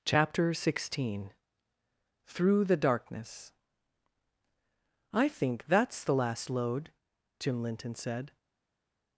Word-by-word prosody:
CHAPTER 155 +2 +3
sixteen 120 - -3 0.9
THROUGH 200 +3 +3
THE 190 -2 +4
DARKNESS 120 -5 -2 1.6
"I 255 +7 +4
think 130 - -3
that's 200 +8 +3
the 145 - +2
last 120 -3 -1
load," 125 +3 -3 0.5
Jim 125 -4 -2
Linton 115 +1 -6
said. 120 +4 -6
135 Hz, 90 wpm, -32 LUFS, 120-170 Hz, 1.6 s, THE